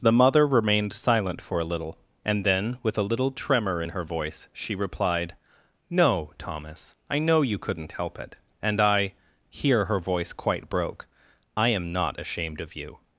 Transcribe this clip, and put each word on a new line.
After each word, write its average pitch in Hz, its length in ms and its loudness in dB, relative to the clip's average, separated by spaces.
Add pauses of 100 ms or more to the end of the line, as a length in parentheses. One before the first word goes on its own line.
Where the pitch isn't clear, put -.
The 117 80 8
mother 131 360 6
remained 107 460 2
silent 98 480 0
for - 180 -4
a 82 60 0
little, 82 300 -6 (300)
and 104 180 0
then, 101 380 0
with 110 160 -2
a 107 60 0
little 117 280 -2
tremor 104 520 -2
in 82 80 -4
her 87 160 -6
voice, 80 500 -6
she - 220 -8
replied: 90 600 -2 (540)
"No, 117 480 2
Thomas, 78 560 -12 (160)
I 147 120 -2
know 160 220 4
you 107 160 0
couldn't 82 340 -6
help 87 260 -6
it, - 180 -12 (240)
and 104 200 0
I" 101 340 2 (340)
here 120 360 2
her 95 160 2
voice 87 320 -2
quite - 360 -2
broke 87 380 -4 (500)
"I 113 120 2
am 87 240 0
not 87 260 0
ashamed 80 420 -6
of 80 140 -10
you." 73 240 -12 (200)